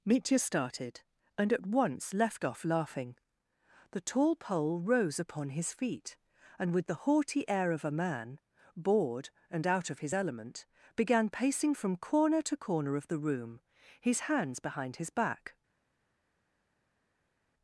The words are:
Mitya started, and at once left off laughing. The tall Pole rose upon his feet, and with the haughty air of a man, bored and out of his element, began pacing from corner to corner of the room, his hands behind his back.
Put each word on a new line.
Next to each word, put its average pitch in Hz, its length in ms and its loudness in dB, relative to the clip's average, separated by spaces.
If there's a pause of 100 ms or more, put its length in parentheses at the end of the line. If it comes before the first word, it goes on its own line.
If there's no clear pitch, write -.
Mitya 254 360 4
started, 123 640 -4 (340)
and 208 160 2
at 185 140 -2
once 208 440 0
left 214 320 0
off 135 220 -4
laughing. 147 520 -2 (760)
The 196 100 -6
tall 302 340 2
Pole 170 440 0
rose 196 400 2
upon 147 300 -6
his 156 240 -4
feet, - 440 -6 (400)
and 175 160 0
with 180 140 0
the 170 180 -6
haughty 285 420 2
air 185 240 2
of 160 140 -2
a 151 60 0
man, 143 480 -4 (360)
bored 160 540 2 (220)
and 165 160 0
out 180 240 0
of 143 80 -6
his 151 160 -4
element, 131 520 -4 (300)
began 226 340 4
pacing 277 460 0
from 185 220 -2
corner 311 460 4
to - 120 -2
corner 151 400 0
of 143 140 -4
the 165 100 -2
room, 123 400 -4 (400)
his - 320 0
hands 175 300 0
behind 131 360 -6
his 165 120 -6
back. - 480 -4 (2000)